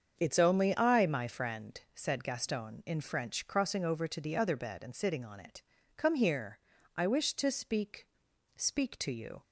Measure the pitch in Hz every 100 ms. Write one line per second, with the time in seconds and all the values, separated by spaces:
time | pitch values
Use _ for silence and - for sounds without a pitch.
0 | _ _ 165 - 175 190 196 - 240 240
1 | 175 139 120 - 123 110 107 - _ -
2 | - 131 127 120 - 131 110 113 - 156
3 | - 151 120 - - 196 190 202 170 160
4 | 165 - 151 160 208 135 117 95 117 -
5 | 202 151 117 101 90 - _ _ _ -
6 | 311 311 202 139 104 - _ _ _ -
7 | 180 269 - - 277 - - 214 208 -
8 | - _ _ _ _ - - - 269 -
9 | - 113 110 95 _